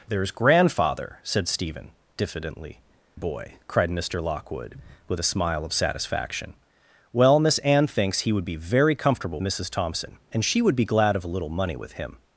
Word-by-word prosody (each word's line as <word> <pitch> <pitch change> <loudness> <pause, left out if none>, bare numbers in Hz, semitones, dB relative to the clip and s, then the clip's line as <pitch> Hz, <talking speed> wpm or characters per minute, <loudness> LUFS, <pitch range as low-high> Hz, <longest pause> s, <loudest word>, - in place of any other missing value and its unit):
'There's 95 -3 -2
grandfather,' 165 +6 +3
said - - -1
Stephen 80 -4 -3 0.3
diffidently. - - -7 0.3
'Boy!' - - -8
cried 85 - +1
Mister 85 -1 -4
Lockwood, - - -7 0.3
with 90 -2 -4
a 85 - +4
smile 85 -5 -1
of 80 - -10
satisfaction; - - -2 0.6
'well, 130 +4 +7
Miss 155 -1 +4
Anne 145 +1 +4
thinks 100 -8 0
he 110 - -1
would 100 -4 -1
be 85 -2 -7
very 130 - +3
comfortable 125 -12 -1
Missus 95 -1 -3
Thompson, - - -4
and 110 - -2
she 235 - +3
would 195 - +4
be 120 -3 +2
glad 105 -1 +3
of 95 - -3
a 85 - -8
little 85 -4 -5
money 85 0 -3
with 65 - -13
him. - - -10
100 Hz, 175 wpm, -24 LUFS, 85-130 Hz, 0.6 s, well